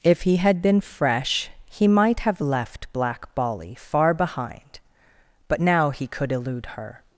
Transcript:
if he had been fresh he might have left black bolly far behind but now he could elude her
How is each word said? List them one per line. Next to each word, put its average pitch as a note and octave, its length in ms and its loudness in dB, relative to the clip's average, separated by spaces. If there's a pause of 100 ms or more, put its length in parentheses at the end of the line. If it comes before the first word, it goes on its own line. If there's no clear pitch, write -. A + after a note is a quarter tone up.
if E3+ 200 4
he F#3 140 2
had F3+ 240 2
been G3 200 4
fresh - 680 -2 (200)
he - 180 0
might G#3 340 4
have G3+ 200 -2
left C3+ 500 -4
black B2 420 -4
bolly A2 420 -4
far D#3 380 0
behind - 680 -6 (680)
but - 140 0
now E3+ 320 2
he C3 160 -8
could C3 240 -4
elude B2 340 -4 (120)
her A2 260 -14 (140)